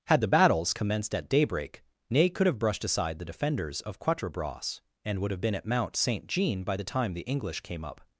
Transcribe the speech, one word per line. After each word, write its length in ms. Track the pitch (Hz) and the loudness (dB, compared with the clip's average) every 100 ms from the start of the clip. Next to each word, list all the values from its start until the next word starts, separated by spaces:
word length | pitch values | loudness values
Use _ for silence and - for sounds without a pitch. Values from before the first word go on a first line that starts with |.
| - | 4
Had 160 | 156 | 4
the 60 | 104 | 6
battles 460 | 151 185 85 87 | 6 6 4 0
commenced 440 | - 104 107 107 95 | 0 0 0 0 -4
at 140 | 76 | 2
daybreak, 540 | 139 147 82 73 - _ _ _ | 2 4 0 -4 -12 _ _ _
Ney 200 | 123 180 | 2 2
could 160 | 180 185 | 4 2
have 140 | 113 | 4
brushed 240 | 107 98 | 0 0
aside 360 | 98 - 85 80 | -2 -2 -2 -4
the 60 | 85 | -8
defenders 560 | - 147 135 78 71 | -4 -2 0 -2 -6
of 180 | - - | -8 -4
Quatre 300 | - 165 90 | -2 -2 -2
Bras, 500 | 85 76 64 - - _ _ | -4 -6 -6 -8 -10 _ _
and 160 | 107 101 | -4 -2
would 120 | 98 | -2
have 100 | 92 | 0
been 140 | 110 98 | 0 -2
at 100 | 107 | -2
Mount 300 | 123 104 - | -2 -2 -2
Saint 320 | - 107 - | -2 -2 -4
Jean 360 | - 190 95 | -2 0 0
by 140 | 92 95 | -2 -4
the 80 | |
time 300 | 98 131 113 | -2 -2 -2
the 140 | 87 - | -4 -4
English 340 | 139 95 - | -4 -4 -6
came 220 | - 85 | -8 -8
up. 180 | 78 - - | -8 -12 -18